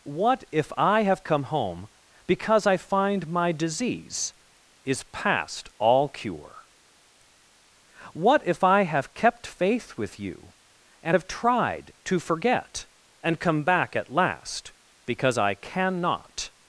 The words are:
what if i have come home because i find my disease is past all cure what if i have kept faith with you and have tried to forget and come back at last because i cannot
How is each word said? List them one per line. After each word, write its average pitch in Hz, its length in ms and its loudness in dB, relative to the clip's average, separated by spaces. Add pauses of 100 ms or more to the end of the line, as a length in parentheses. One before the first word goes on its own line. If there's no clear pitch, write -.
what 202 480 0
if 151 260 -2
i 196 260 4
have 190 200 2
come 143 200 0
home 104 460 -4 (380)
because 208 400 2
i 190 100 4
find 196 500 -2
my 175 260 0
disease 156 800 -4 (500)
is 131 220 -2
past - 640 -4 (100)
all 131 300 4
cure - 600 -12 (1400)
what 240 320 4
if 170 180 2
i 196 200 6
have 156 300 -2
kept - 340 0
faith - 500 -2
with - 220 -6
you - 340 -10 (480)
and 165 140 2
have 180 140 2
tried 135 680 -2 (120)
to 185 140 0
forget 170 680 -2 (360)
and 165 180 0
come 156 240 2
back 175 300 2
at - 160 -2
last 123 600 -2 (340)
because 120 320 0
i 101 160 2
cannot - 960 -4 (180)